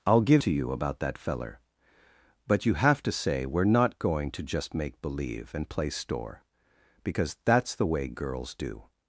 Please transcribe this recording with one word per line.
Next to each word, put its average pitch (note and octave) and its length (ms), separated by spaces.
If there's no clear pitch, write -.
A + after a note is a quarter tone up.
I'll A2+ 160
give C3+ 240
to G#2+ 100
you C2+ 220
about C2+ 280
that C#2 180
feller A#1+ 420
but G#2 160
you G#2 80
have C#3 260
to - 120
say C2+ 340
we're D#2+ 180
not A#2+ 360
going D2 320
to - 100
just D2 320
make D2+ 280
believe C2+ 520
and D#2 140
play D#2 200
store, A1+ 540
because F2 400
that's A#2+ 320
the G#2 100
way D2 220
girls B1+ 480
do. A1 260